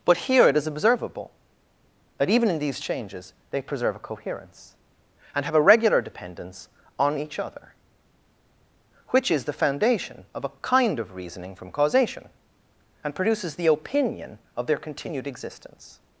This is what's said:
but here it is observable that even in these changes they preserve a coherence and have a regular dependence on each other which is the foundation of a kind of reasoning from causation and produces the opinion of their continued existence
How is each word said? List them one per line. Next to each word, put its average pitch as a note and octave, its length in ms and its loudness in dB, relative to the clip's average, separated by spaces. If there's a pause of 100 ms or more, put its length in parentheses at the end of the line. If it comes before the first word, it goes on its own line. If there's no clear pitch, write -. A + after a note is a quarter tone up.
but F3 140 6
here B3+ 300 4
it C#3 100 4
is D3 100 0
observable D3+ 640 0 (840)
that C#3+ 120 2
even A#3 200 4
in E3 100 0
these C#3+ 200 -4
changes G2+ 540 -8 (180)
they C#3 100 -2
preserve A#2+ 340 -2
a G#2+ 100 -14
coherence - 720 -10 (600)
and C#3+ 100 -2
have D#3 100 -4
a D3+ 60 8
regular G3 400 6
dependence F#2 680 -12 (280)
on C#3+ 220 0
each D3+ 180 -8
other - 380 -10 (1300)
which C4 200 2
is D3 160 0
the - 160 -4
foundation D#3+ 720 0
of C#3+ 100 -4
a C#3 60 -4 (140)
kind A#3+ 340 2
of G2 160 -6
reasoning F#2 420 -10
from F#2 160 -14
causation E3 580 0 (760)
and D3+ 100 -4
produces F#3+ 420 -2
the E3+ 120 0
opinion D3+ 720 0 (180)
of B2 80 -4
their D3 120 0
continued D3 500 -8
existence - 720 -14 (200)